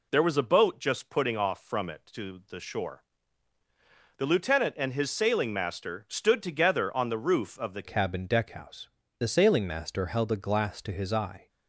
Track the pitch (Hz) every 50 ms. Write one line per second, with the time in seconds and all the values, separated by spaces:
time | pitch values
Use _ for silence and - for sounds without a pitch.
0 | _ _ - 143 160 170 147 143 127 107 165 202 226 185 - - - 139 127 -
1 | - _ - 156 135 123 113 107 101 95 90 - _ - - 107 98 85 78 -
2 | _ - - 120 104 95 92 90 92 _ - 90 - - - 113 92 78 69 _
3 | _ _ _ _ _ _ _ _ _ _ _ _ _ _ _ _ _ _ _ _
4 | _ _ _ _ 139 139 165 185 - - 269 277 233 156 - 151 139 131 123 143
5 | 147 135 - - 220 226 247 196 139 113 104 98 90 85 - - - 90 85 98
6 | - _ - - - 208 240 214 - 185 147 147 160 185 175 135 101 95 - 127
7 | 123 117 117 110 117 170 185 143 104 90 - - 127 101 92 101 - - - 110
8 | 98 92 90 92 92 92 117 113 113 - - - - - - - - _ _ _
9 | _ _ _ _ 120 113 - 170 190 220 190 123 101 87 78 80 78 - - 104
10 | 92 85 101 117 113 104 113 98 - 98 104 107 107 98 - - - - 95 101
11 | 98 90 110 110 104 92 92 92 - _ _ _ _